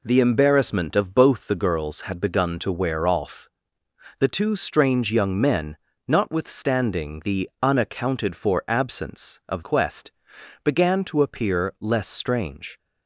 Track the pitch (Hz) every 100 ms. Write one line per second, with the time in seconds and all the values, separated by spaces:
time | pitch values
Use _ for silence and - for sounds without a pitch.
0 | 107 127 123 117 143 143 131 101 80 104
1 | 95 110 135 120 - 98 95 80 76 -
2 | - 87 95 98 87 85 101 87 87 80
3 | 87 85 71 - - _ _ _ _ _
4 | - _ - - 214 208 - 156 135 127
5 | 110 110 98 95 139 98 76 76 _ _
6 | - 160 214 160 - - 143 131 120 87
7 | 76 78 104 98 92 _ 131 139 110 -
8 | 123 131 104 85 104 90 - 117 131 -
9 | 76 - - - - 87 - 143 80 -
10 | - _ _ - - - 151 143 180 190
11 | 190 147 143 - 107 90 92 _ 107 113
12 | - - - 123 82 71 - - _ _